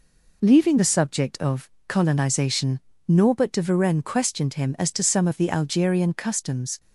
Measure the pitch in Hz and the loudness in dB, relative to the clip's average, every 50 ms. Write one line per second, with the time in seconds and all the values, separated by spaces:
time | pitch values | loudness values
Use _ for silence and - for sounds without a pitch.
0 | _ _ _ _ _ - _ _ 202 202 254 311 320 339 302 214 196 - - 175 | _ _ _ _ _ -20 _ _ 4 6 6 6 6 4 2 2 2 2 2 0
1 | 156 139 - - 139 131 - - 165 139 131 135 - _ _ _ _ - - 196 | 0 0 -2 -4 -4 -4 -4 -4 -4 -2 -2 -4 -8 _ _ _ _ -4 -2 0
2 | 180 160 143 143 139 135 - - 139 135 - - 135 131 131 131 _ - - _ | 2 2 2 0 0 0 0 -2 -2 -2 -2 -2 -2 -4 -4 -6 _ -18 -20 _
3 | _ - 170 180 196 240 247 - 254 - - 202 170 180 185 180 190 185 165 156 | _ 2 4 4 4 4 2 0 -2 -2 -2 -4 -2 0 0 0 2 0 0 -2
4 | - - - 247 254 - - - 151 139 - 143 135 131 135 - 180 - - - | -4 -2 -4 -2 -2 -2 -4 -4 -4 -4 -4 -4 -4 -4 -2 -4 -6 -6 -4 -4
5 | 185 - - 196 180 175 165 - 175 175 175 160 156 143 - 175 180 185 185 180 | -4 -2 0 0 0 0 0 -2 -2 -2 0 -2 -4 -2 -2 -2 0 0 0 0
6 | 180 175 165 - - 226 220 - - - 135 127 127 131 - - _ _ | 0 -2 -4 -4 -6 -6 -6 -6 -6 -6 -6 -6 -6 -8 -10 -12 _ _